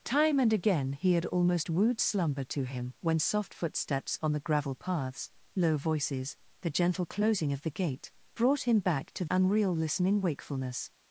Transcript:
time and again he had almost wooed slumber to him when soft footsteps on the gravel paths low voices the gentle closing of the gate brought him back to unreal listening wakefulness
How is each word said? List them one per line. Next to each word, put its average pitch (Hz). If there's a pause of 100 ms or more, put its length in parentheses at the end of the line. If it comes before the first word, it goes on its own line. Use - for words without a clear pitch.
time 294
and 240
again 170
he 185
had 170
almost 175
wooed 214
slumber 151
to 135
him 123
when 160
soft -
footsteps -
on 151
the 151
gravel 143
paths 139 (240)
low 165
voices 143 (240)
the -
gentle 175
closing 208
of 139
the 156
gate 147 (240)
brought 262
him 226
back 165
to -
unreal 190
listening 175
wakefulness 135 (200)